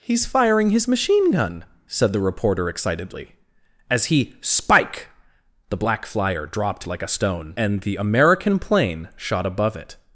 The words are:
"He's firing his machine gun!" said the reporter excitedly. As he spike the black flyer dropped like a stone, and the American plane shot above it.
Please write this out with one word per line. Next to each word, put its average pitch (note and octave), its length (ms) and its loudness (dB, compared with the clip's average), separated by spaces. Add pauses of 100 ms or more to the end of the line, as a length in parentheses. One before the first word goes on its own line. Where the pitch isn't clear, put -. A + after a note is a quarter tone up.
"He's A#3+ 220 0
firing A3 460 2
his A3+ 160 2
machine F4+ 440 2
gun!" F2 320 0 (220)
said - 260 0
the G#2 80 0
reporter F#2+ 480 0
excitedly. - 680 -8 (540)
As A#2 160 0
he D3 360 0
spike - 680 0 (600)
the G2 80 -4
black A2 280 -2
flyer F#2+ 400 -2
dropped G2+ 400 -4
like F2 160 -6
a E2 60 -6
stone, E2+ 480 -4
and G#2 260 0
the G2+ 140 -4
American D3 640 4
plane F#2 560 0
shot F#2 300 -4
above G#2 320 -2
it. - 180 -16 (200)